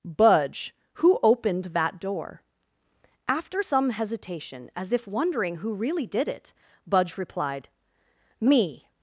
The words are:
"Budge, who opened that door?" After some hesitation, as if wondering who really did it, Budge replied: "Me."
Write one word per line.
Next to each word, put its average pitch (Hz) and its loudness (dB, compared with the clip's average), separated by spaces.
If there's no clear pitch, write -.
"Budge, 170 2
who 359 4
opened 214 2
that 165 -2
door?" 196 -8
After 330 -2
some 269 0
hesitation, 202 -8
as 185 -4
if 233 -2
wondering 208 -2
who 208 -6
really 247 -4
did 226 -2
it, - -12
Budge 185 0
replied: 143 -6
"Me." 220 2